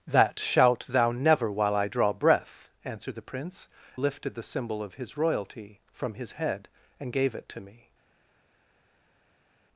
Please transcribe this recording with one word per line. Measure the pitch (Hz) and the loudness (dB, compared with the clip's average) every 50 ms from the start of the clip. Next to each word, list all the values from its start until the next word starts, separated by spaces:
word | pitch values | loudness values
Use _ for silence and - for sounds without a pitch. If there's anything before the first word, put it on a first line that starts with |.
| _ | _
"'That | - 127 135 113 104 - - | 4 6 6 6 6 2 -6
shalt | - - - 151 131 123 127 - - | -6 0 4 6 6 6 6 2 -4
thou | - 117 127 120 120 | -2 2 2 2 2
never | 120 123 135 156 160 - 123 107 | 2 2 4 4 4 4 2 -4
while | 101 104 104 104 104 | 0 0 0 2 2
I | 101 101 | 0 0
draw | 104 - 123 113 104 | 0 0 2 2 2
breath,' | 101 98 - 160 143 92 - - - - - _ _ _ _ | 2 2 4 4 4 4 2 -10 -20 -20 -20 _ _ _ _
answered | 135 113 107 - 135 107 | -10 -10 -8 -10 -10 -10
the | 113 | -10
Prince, | - - - 127 147 180 - - - _ _ - - - - | -12 -10 -10 -8 -8 -8 -10 -12 -16 _ _ -20 -20 -18 -8
lifted | - 135 143 - - - 139 104 | -4 -4 -4 -4 -4 -10 -8 -8
the | 117 | -6
symbol | 110 - - 139 123 113 110 107 107 | -10 -6 -6 -4 -4 -4 -4 -6 -6
of | 98 - | -8 -8
his | - 127 113 - | -10 -12 -10 -4
royalty | 143 156 165 147 110 101 - - 127 104 104 104 _ _ _ _ | -2 -2 0 0 -2 -4 -6 -10 -14 -14 -14 -18 _ _ _ _
from | - - 120 104 | -6 -6 -6 -6
his | 101 127 110 - | -6 -8 -8 -6
head | - 160 143 95 101 - _ _ _ _ _ _ _ | -4 -4 -4 -4 -4 -8 _ _ _ _ _ _ _
and | 143 127 120 | -10 -4 -2
gave | 135 135 131 - | 0 0 0 -2
it | - - - | -6 -12 -10
to | - 117 | -14 -14
me. | 98 98 107 120 _ _ _ _ _ _ _ _ _ _ _ _ _ _ _ _ _ _ _ _ _ _ _ _ _ _ _ _ _ _ _ _ _ _ _ _ _ _ _ | -14 -14 -18 -20 _ _ _ _ _ _ _ _ _ _ _ _ _ _ _ _ _ _ _ _ _ _ _ _ _ _ _ _ _ _ _ _ _ _ _ _ _ _ _